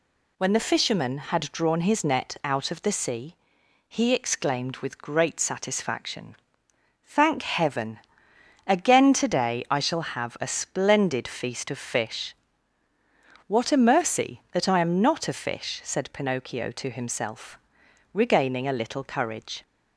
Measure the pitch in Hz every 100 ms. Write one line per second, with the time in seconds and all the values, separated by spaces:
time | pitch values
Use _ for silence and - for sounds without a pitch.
0 | _ _ _ _ 190 220 - 330 - 214
1 | 123 139 - - 147 - 160 165 175 220
2 | 156 127 - - 143 139 - 165 202 202
3 | - 117 143 _ _ _ _ _ _ -
4 | 240 254 - - 151 127 127 - 135 -
5 | - 151 165 - - 127 - - - 117
6 | - - 110 107 _ _ _ _ _ _
7 | _ - 311 254 - - 156 131 110 110
8 | _ _ _ _ - _ - 190 247 262
9 | 269 262 269 156 117 120 - 143 - 131
10 | - - 120 - 131 - - - 196 214
11 | 190 131 - - 123 120 - 143 - 127
12 | 113 - - - _ _ _ _ _ _
13 | _ _ _ - _ 214 240 285 233 302
14 | 339 - 117 120 _ 180 - 185 170 175
15 | 247 311 - - - - - - - 160
16 | 135 - 135 131 - 127 107 - 135 120
17 | 120 - 107 113 - - _ _ _ _
18 | _ 190 240 175 135 127 135 131 113 135
19 | 131 147 117 110 - - _ _ _